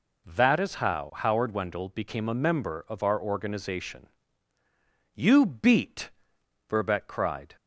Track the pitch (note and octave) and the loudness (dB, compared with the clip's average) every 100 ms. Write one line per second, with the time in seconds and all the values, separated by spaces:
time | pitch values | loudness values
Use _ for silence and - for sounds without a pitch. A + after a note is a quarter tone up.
0 | _ _ F#2+ E2+ B2+ D#3 F#3+ - A2 D#2+ | _ _ -8 2 4 4 -2 -2 -2 -2
1 | C#2 - A2+ A2 A#2+ G2+ F2+ F2 F#2+ - | -6 -2 0 2 0 -4 -6 -6 -8 -8
2 | G2+ A#2+ A2 A#2+ D#3 E3 F#2 D#2+ - G#2+ | -6 -4 -4 -2 0 -2 -4 -8 -10 -4
3 | G2+ G#2 G2+ G2+ G#2+ G#2 F#2 F#2 - - | 0 0 -2 -4 -4 -6 -6 -6 -8 -14
4 | - _ _ _ _ _ _ _ _ _ | -20 _ _ _ _ _ _ _ _ _
5 | _ - D3+ C#4+ A3+ A#2 A#3+ A#3+ G2 - | _ -2 6 6 6 2 4 4 2 -12
6 | - _ _ _ _ _ _ G#2+ G2 G2+ | -16 _ _ _ _ _ _ -2 2 0
7 | - - F#2 C#2+ D2 - | -2 -4 -2 -4 -12 -20